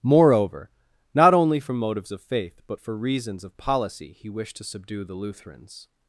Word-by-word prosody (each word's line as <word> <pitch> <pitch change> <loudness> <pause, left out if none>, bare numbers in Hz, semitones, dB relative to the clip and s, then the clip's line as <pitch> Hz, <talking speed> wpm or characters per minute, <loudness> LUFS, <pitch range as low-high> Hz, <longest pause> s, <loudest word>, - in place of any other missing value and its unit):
Moreover, 130 - +5 0.4
not 165 +5 +9
only 160 -4 +4
from 130 -2 -6
motives 110 -4 -5
of 100 -2 -10
faith 100 -9 -6
but - - -10
for 110 - -9
reasons 115 -5 -5
of 95 -1 -18
policy 135 -1 -4
he 110 - -16
wished 110 +1 -9
to 105 - -13
subdue 105 -1 -10
the 95 0 -14
Lutherans. 100 +1 -14
110 Hz, 180 wpm, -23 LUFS, 100-135 Hz, 0.4 s, not